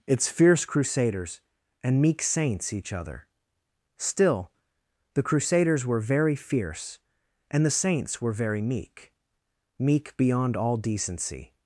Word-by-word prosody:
Its 130 Hz, -3 st, +3 dB
fierce 170 Hz, -1 st, +6 dB
crusaders 120 Hz, -, -1 dB, 0.4 s
and 130 Hz, +2 st, +2 dB
meek 155 Hz, +1 st, +3 dB
saints 130 Hz, -, 0 dB
each 100 Hz, -3 st, -7 dB
other; -, -, -10 dB, 0.7 s
still, 145 Hz, -, +1 dB, 0.6 s
the 140 Hz, -, +2 dB
crusaders 160 Hz, 0 st, +2 dB
were 120 Hz, -2 st, 0 dB
very 145 Hz, +7 st, +2 dB
fierce 130 Hz, -, -5 dB, 0.5 s
and 145 Hz, +1 st, +2 dB
the 150 Hz, -2 st, +3 dB
saints 175 Hz, -9 st, 0 dB
were 115 Hz, -1 st, -2 dB
very 105 Hz, -1 st, -3 dB
meek, 120 Hz, -1 st, -7 dB, 0.6 s
meek 145 Hz, +3 st, 0 dB
beyond 125 Hz, -2 st, +1 dB
all 120 Hz, +2 st, 0 dB
decency. 95 Hz, -, -5 dB
130 Hz, 125 wpm, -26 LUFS, 110-150 Hz, 0.7 s, fierce